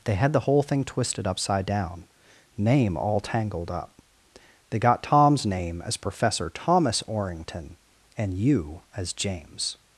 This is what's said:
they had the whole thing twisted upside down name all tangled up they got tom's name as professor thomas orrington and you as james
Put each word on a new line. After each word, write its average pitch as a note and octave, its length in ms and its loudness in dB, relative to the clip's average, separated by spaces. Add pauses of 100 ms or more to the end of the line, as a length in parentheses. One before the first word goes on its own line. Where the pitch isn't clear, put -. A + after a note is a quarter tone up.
they G#2+ 100 0
had C#3 180 2
the C3 80 4
whole C#3+ 220 4
thing C#3 220 0
twisted A#2 420 -4
upside G2 380 0
down F2 400 -2 (520)
name A2 380 4
all G#2 240 0
tangled G2+ 500 -4
up - 320 -10 (680)
they A2+ 100 -2
got A#2+ 240 4
tom's D3 420 6
name F2 360 -2
as - 160 -6
professor G2 520 -2
thomas D#3+ 540 2
orrington E2+ 720 -6 (420)
and G2+ 160 -2
you F#2 500 0 (120)
as F#2 180 -6
james - 680 -8 (180)